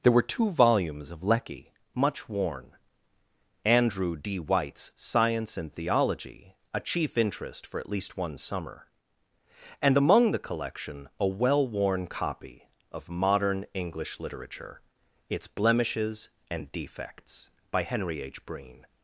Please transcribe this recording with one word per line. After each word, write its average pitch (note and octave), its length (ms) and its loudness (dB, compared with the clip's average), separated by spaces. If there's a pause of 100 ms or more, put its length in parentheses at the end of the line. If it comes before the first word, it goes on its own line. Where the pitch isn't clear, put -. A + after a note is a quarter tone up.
There B2 80 8
were A#2 120 6
two A3 260 -2
volumes F#2+ 640 4
of E2 120 -10
Lecky, - 500 0 (200)
much C#3+ 340 -2
worn; D#2+ 480 -4 (880)
Andrew G#2+ 520 4
D. F#2+ 240 -4
White's D#2+ 560 -2
'Science A2+ 640 0
and E2 140 -6
Theology' F2 840 -2 (180)
a G#2 60 -2
chief D#3 400 0
interest G2+ 480 -2
for F2+ 120 -8
at - 80 -8
least - 300 -4
one D#2+ 220 -4
summer E2 480 -6 (920)
and C#3 160 6
among F#3+ 360 6
the A#2+ 80 0
collection C#2+ 680 -6 (120)
a G2+ 80 4
well B2+ 400 2
worn G2 400 0
copy C#2+ 600 -6 (240)
of E2 180 -10
'Modern G2 680 2
English E2 440 -6
Literature C2+ 640 -10 (480)
Its F#2 180 -4
Blemishes A2 800 0 (200)
and D#2+ 220 -6
Defects', - 800 -10 (180)
by F#2 140 0
Henry F2 400 -4
H. - 240 -12
Breen. C2 400 -12 (180)